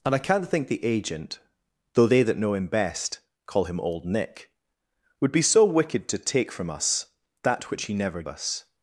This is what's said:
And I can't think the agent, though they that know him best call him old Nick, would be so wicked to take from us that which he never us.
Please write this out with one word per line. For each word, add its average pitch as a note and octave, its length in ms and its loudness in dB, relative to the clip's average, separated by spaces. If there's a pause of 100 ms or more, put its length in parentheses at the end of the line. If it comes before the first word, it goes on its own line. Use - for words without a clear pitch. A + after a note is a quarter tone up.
And C3+ 120 2
I C3+ 40 0
can't F#3 280 0
think D3+ 200 0
the - 160 -4
agent, G#2 560 -4 (540)
though A#2 140 6
they B2 160 6
that A2 140 0
know G#2 180 0
him G2 100 -2
best F#2 540 -4 (260)
call F#2+ 200 0
him F2 140 -6
old E2 240 -4
Nick, - 480 -4 (680)
would C3+ 120 0
be E3 120 2
so A3+ 200 6
wicked D#3+ 440 0
to G2+ 100 -4
take - 340 -2
from E2+ 200 -6
us - 360 -4 (360)
that - 260 0
which - 160 -6
he G#2+ 80 -6
never F#2 340 -2
us. - 380 -10 (160)